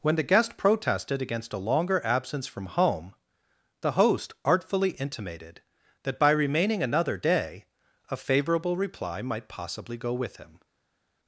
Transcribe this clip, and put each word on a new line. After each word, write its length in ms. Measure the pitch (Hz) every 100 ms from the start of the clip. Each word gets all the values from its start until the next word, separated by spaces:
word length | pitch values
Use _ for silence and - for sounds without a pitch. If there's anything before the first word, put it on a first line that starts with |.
When 140 | 151
the 140 | 160 139
guest 280 | 196 233 -
protested 640 | 196 214 - 98 - 139
against 340 | 123 117 -
a 40 | 101
longer 420 | 101 139 180 190
absence 420 | 113 127 - 143 131
from 200 | - 95
home, 480 | - 180 85 87 - _ _ _ _ _ _
the 100 | 151
host 400 | 120 226 127 - - -
artfully 460 | 180 - 190 190
intimated 720 | - 139 131 95 85 82 - _ _ _ _
that 140 | 135 131
by 120 | 147
remaining 520 | 151 143 151 202 214
another 360 | 127 143 160 98
day 480 | 151 175 80 87 _ _ _ _ _
a 60 | 131
favorable 600 | - 135 143 165 175 180
reply 420 | 196 - 90 90
might 300 | 127 113 -
possibly 480 | - 87 - 98 117
go 160 | 120
with 240 | 123 120 -
him. 220 | 80 80 _ _ _ _ _ _